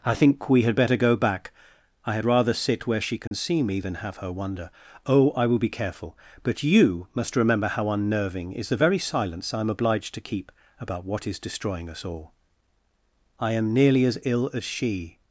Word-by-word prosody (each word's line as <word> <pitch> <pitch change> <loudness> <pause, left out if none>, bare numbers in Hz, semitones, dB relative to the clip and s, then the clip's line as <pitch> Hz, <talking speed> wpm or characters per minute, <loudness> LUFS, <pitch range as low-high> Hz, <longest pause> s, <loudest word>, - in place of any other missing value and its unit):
I 115 -1 +2
think 140 -2 +4
we 125 -2 +6
had 115 -1 +2
better 125 -1 +4
go 120 -1 +4
back. 110 - -1 0.5
I 105 - -2
had 110 +1 -3
rather 120 0 +4
sit 115 +1 -1
where 110 -2 0
she 115 - -3
can 115 -2 -9
see 160 - 0
me 95 -4 -2
than 95 -2 -6
have 95 +1 -9
her 95 -2 -8
wonder 95 -2 -8 0.4
Oh, 135 +2 +6
I 120 -1 +3
will 120 0 +3
be 115 - 0
careful; - - -7 0.3
but - - -2
you 145 - +5
must 120 +2 -3
remember 115 -3 +3
how 105 -2 -2
unnerving 100 -3 -2
is 115 -3 -7
the - - 0
very 170 +5 +4
silence 100 - -3
I 110 - -3
am 110 0 -1
obliged 110 -2 -1
to - - -11
keep - - -7 0.3
about 90 +1 -8
what 105 +2 -5
is 100 - -5
destroying 85 -5 -6
us 80 - -11
all. 80 -3 -10 1.1
I 110 0 -1
am 110 -1 0
nearly 135 0 +6
as 125 -3 0
ill 125 0 0
as 120 - -5
she." 90 -8 -4
110 Hz, 210 wpm, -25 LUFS, 95-125 Hz, 1.1 s, we